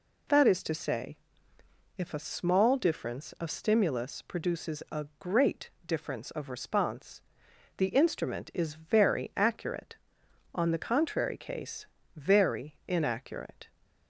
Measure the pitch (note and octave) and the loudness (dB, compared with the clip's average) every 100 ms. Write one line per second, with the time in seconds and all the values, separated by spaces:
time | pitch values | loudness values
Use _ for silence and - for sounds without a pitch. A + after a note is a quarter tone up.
0 | _ _ _ C#4+ C4 F#3 - D#3+ - A#2+ | _ _ _ 6 6 4 -2 -4 -2 -2
1 | A#2+ D3+ _ _ _ _ _ _ _ - | -4 -12 _ _ _ _ _ _ _ -8
2 | F3 D3 - - F3 F#3 A3+ C4 F3 D#3 | -6 -6 -8 -4 2 4 4 4 2 0
3 | B2 B2 - - E3 - - A3+ F3+ B2 | -6 -6 -10 -8 -8 -2 2 4 4 0
4 | B2+ - - F3+ F3 E3+ - D3+ - D#3 | -4 -10 -8 -4 -2 -2 -4 -8 -6 -8
5 | D3 _ F3 G#3+ C#4 - - _ - D#3 | -8 _ 0 2 2 0 -16 _ -4 -4
6 | - B2 - D#3 C#3 B2 - G#3 D3 B2 | -4 -8 -6 -8 -6 -10 -2 0 0 -4
7 | - - _ _ _ - _ - F#3+ C4 | -12 -20 _ _ _ -20 _ -2 2 4
8 | E4 - C3+ F#2 D3+ - D#3+ D3+ - A3 | 2 2 -2 -2 -4 -4 -4 -6 2 4
9 | E3 A#2+ - - G#3+ A3 A#2+ - - - | 4 2 -4 0 0 0 -6 -6 -10 -20
10 | _ _ _ _ _ - E3+ E3 - B3 | _ _ _ _ _ -2 0 0 0 0
11 | D#4 - A#2 - - C3 - - - _ | 0 0 -2 -4 -8 -8 -8 -12 -16 _
12 | _ - C#3+ G#3 E3 A2+ D3 _ - F3+ | _ -10 2 4 4 0 -8 _ -4 0
13 | C#3+ A#2 - - - - - _ _ _ | 0 -2 -6 -10 -10 -16 -20 _ _ _